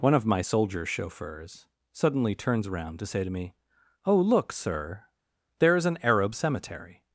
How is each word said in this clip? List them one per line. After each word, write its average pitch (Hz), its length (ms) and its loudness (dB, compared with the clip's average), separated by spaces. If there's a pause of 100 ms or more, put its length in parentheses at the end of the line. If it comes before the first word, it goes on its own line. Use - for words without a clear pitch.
One 139 140 6
of 113 100 2
my 98 160 4
soldier 95 460 0
chauffeurs 80 800 -10 (240)
suddenly 135 420 0
turns 110 340 0
around 85 320 -6
to 107 60 -6
say 95 200 -2
to 95 40 -4
me: 92 240 -6 (520)
"Oh 202 100 4
look, 190 360 2
sir, 85 540 -6 (540)
there 170 180 6
is 170 80 0
an 170 160 0
Arab 107 340 2
cemetery. 95 720 -6 (120)